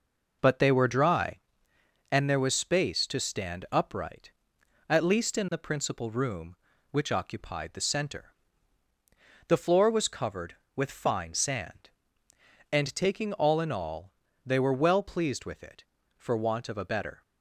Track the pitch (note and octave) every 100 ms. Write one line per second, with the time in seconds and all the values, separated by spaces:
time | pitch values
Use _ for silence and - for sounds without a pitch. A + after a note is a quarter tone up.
0 | _ _ _ _ C3+ - C#3 C3 B2+ B2+
1 | D#3 D3+ E2 - _ _ _ _ _ _
2 | _ C#3 C#3+ C#3 C3 - - F3 C3+ E2
3 | - C3+ - - F#2 F2+ F#2+ D3 - G#2
4 | D#2 - - _ _ _ _ _ - D#3
5 | E3+ G#3+ A3+ - F#3+ D#3+ - D3+ - -
6 | A#2 A2+ C3 F2+ E2+ F2 _ _ _ C#3+
7 | - G2+ - - - E2+ D#2+ - - C#3+
8 | D3 - - _ _ _ _ _ _ _
9 | _ _ _ - - E3+ - F3+ G#3+ A3
10 | - - A#2 F#2+ E2 - _ - C3+ -
11 | D3+ G2+ E2 - - B2+ E2+ - - _
12 | _ _ _ _ _ _ _ D3 C#3+ -
13 | F#3 G3 G#3+ - D3+ D#3 E3 G#2+ D#2+ D#2+
14 | F#2+ _ _ _ B2 C3 C3+ C3 E3 F#3+
15 | G3 F3 D#3+ A2+ F#2+ E2 - - _ _
16 | _ _ - A2+ A2 A2+ - G#2 F#2 G#2+
17 | D#2 - _ _